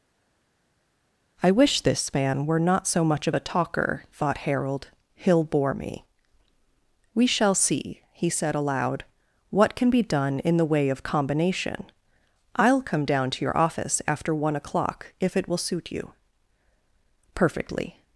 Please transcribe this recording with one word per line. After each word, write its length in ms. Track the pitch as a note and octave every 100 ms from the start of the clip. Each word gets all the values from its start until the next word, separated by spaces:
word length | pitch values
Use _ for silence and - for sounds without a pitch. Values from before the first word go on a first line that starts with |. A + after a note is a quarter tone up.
| _ _ _ _ _ _ _ _ _ _ _ _ _ _
"I 80 | F3+
wish 300 | G3 C#4+ -
this 340 | - - -
man 320 | D3 C3+ C3+
were 160 | D3 E3
not 260 | E3+ F#3 -
so 160 | F3+
much 240 | D#3+ D3+ -
of 80 |
a 80 | C#3+
talker," 640 | - F#3 D#3+ - - - -
thought 260 | - D3 C3
Harold, 500 | - C#3 C3+ C#3 - _ _
"he'll 300 | _ G3 E3+
bore 280 | D#3 D3+ C#3
me. 320 | - - - _ _ _ _ _ _ _ _ _ _ _
We 120 | A3 B3
shall 280 | - G#3
see," 480 | F#3 - D3 - - _
he 160 | _ E3+
said 260 | - D#3
aloud, 500 | D3 C#3+ C3+ B2+ C3+ - _ _ _ _
"what 260 | F#3 G#3+
can 140 | - B3
be 140 | B3
done 380 | - D3 C#3 C3+
in 180 | E3+ E3+
the 80 | D#3+
way 240 | D#3 C#3
of 120 | C3
combination. 840 | - D#3 C3+ C#3+ F3 F#3 - - - _ _ _ _ _ _ -
I'll 260 | G#3+ C4+
come 240 | B3+ D#3 C#3+
down 240 | C#3 B2+
to 140 | -
your 120 | C3 -
office 460 | D#3+ - - - -
after 280 | D3 -
one 220 | D#3 D3+ D3
o'clock 580 | - F3+ - - - _
if 140 | F#3
it 140 | F#3+ F3+
will 100 | F3
suit 320 | - F3 -
you?" 220 | - - _ _ _ _ _ _ _ _ _ _ _ _
"Perfectly." 680 | - F3 - - - - - _